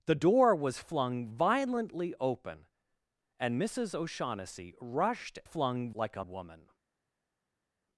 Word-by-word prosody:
The 160 - +5
door 205 - +7
was 140 -7 -2
flung 125 -6 -2
violently 195 - +1
open, 115 - -4 0.7
and 120 -1 -1
Missus 220 0 -2
O'Shaughnessy 100 - -6
rushed 145 - -2
flung 125 -6 -2
like 110 -1 -4
a 95 - -5
woman. 90 -4 -14
130 Hz, 105 wpm, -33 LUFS, 110-175 Hz, 0.7 s, door